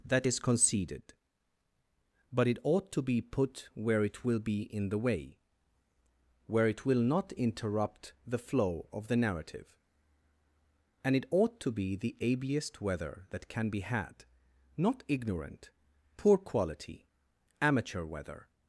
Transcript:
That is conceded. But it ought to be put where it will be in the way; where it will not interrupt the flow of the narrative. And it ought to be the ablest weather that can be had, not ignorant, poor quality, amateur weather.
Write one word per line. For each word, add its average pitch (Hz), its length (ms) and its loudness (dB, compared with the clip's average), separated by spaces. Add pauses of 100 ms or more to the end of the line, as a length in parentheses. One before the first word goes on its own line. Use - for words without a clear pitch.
That 131 220 2
is 120 140 2
conceded. 101 720 0 (1160)
But 123 160 4
it 120 160 2
ought 185 280 2
to 147 100 0
be 123 200 0
put - 520 -2
where 110 300 2
it - 200 -4
will 117 160 2
be 107 240 -2
in 101 260 -4
the 107 80 -2
way; 98 420 -2 (1040)
where 113 220 4
it - 180 -2
will 127 160 4
not 151 320 0
interrupt 107 800 -2 (120)
the 120 120 -4
flow 95 540 0
of 107 160 -10
the 123 80 0
narrative. 101 600 -2 (1300)
And 135 120 4
it 131 140 2
ought 208 320 2
to 131 100 0
be 98 240 -2
the 113 240 -4
ablest 131 640 -2
weather 92 480 -4
that - 180 -10
can 113 220 -4
be 101 100 -2
had, 95 460 -6 (500)
not 220 320 0
ignorant, 107 600 -4 (480)
poor 208 200 6
quality, 85 680 -4 (540)
amateur 123 420 0
weather. 76 460 -10 (180)